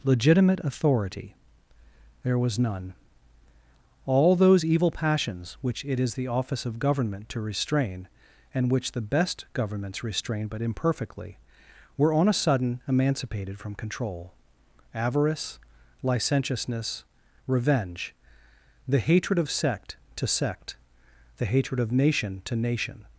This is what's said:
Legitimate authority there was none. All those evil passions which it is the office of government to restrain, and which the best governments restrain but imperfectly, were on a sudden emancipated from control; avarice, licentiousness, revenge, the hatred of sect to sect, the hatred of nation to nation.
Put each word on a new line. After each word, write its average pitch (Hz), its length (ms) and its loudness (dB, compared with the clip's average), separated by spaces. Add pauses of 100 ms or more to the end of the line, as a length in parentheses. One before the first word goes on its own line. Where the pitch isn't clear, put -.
Legitimate 160 600 6
authority 113 720 -2 (880)
there 123 160 0
was 120 180 0
none. 95 360 -2 (1120)
All 143 280 6
those 185 300 6
evil 165 240 4
passions 123 720 -2
which 127 240 -4
it 135 140 -2
is 127 160 0
the 127 120 -6
office 127 380 -4
of 113 140 -6
government 117 500 -2
to 117 120 -6
restrain, 104 680 -4 (440)
and 127 200 0
which 127 220 -2
the 110 140 -6
best 165 460 -2
governments 101 500 -4
restrain 107 440 -4
but 107 160 -6
imperfectly, 110 720 -4 (600)
were 156 160 4
on 180 160 6
a - 100 0
sudden 127 480 2
emancipated 127 720 0
from 104 160 -10
control; 98 580 -8 (600)
avarice, 143 680 -2 (420)
licentiousness, 123 1040 -2 (420)
revenge, 123 680 0 (760)
the 127 120 4
hatred 170 380 2
of 156 120 -2
sect - 480 -4 (180)
to 127 100 -2
sect, - 520 -4 (580)
the 120 100 -2
hatred 127 320 0
of 117 140 0
nation 127 540 2
to 123 100 -4
nation. 113 480 -4 (140)